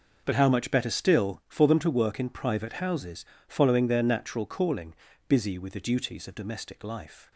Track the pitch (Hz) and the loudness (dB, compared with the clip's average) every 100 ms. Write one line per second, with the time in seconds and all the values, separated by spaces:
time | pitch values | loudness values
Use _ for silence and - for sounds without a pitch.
0 | _ _ - 123 139 123 - 131 113 - | _ _ -4 2 4 2 2 -2 0 -2
1 | - 147 98 92 _ - 147 156 170 123 | 4 4 2 -6 _ 2 4 6 2 0
2 | 110 - 127 - 131 107 110 - 185 170 | 0 -2 -8 -4 -4 -2 -4 -8 -6 -6
3 | 87 82 - - _ - 139 123 123 120 | -6 -14 -18 -20 _ 2 4 6 4 2
4 | 120 113 - 120 107 - 180 110 80 - | 2 0 -2 -8 -8 -4 -2 -2 -8 -18
5 | - _ _ 131 104 90 95 98 117 123 | -20 _ _ 2 2 -6 -8 -8 -2 -2
6 | - 85 - 92 101 113 - - 104 110 | -4 -10 -12 -10 -8 -10 -12 -12 -10 -10
7 | 78 - - | -12 -20 -20